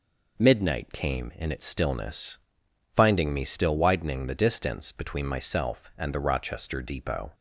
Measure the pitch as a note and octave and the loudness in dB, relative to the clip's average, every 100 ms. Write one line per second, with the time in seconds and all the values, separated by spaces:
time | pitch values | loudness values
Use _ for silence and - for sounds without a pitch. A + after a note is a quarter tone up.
0 | _ _ _ - A#2 A#2+ F#2 B1 - - | _ _ _ 4 6 6 2 -2 -6 -4
1 | D2 C2 A#1 - D#2+ - - - D#2 B1 | -2 -2 -6 -6 -6 -2 -2 0 0 0
2 | G#1 - - - _ _ _ _ _ - | -4 -4 -4 -8 _ _ _ _ _ 4
3 | A2 F#2+ D2+ C#2+ C2 - E2+ D2+ F2 F#2 | 6 6 2 0 -2 0 0 4 2 2
4 | D#2+ C2 C2 C2 A2+ - - G#1+ - - | -2 -4 -6 0 0 0 -4 -4 -6 -6
5 | - C#2+ C#2 C2 - E2 B1+ A1+ - - | -6 -4 -4 0 0 0 -2 -6 -16 -8
6 | D2+ C#2+ C#2 B1+ - - - C2+ B1 C2+ | -4 -2 0 0 -2 -4 -4 -4 -6 -8
7 | - G1+ G#1 - | -6 -6 -8 -14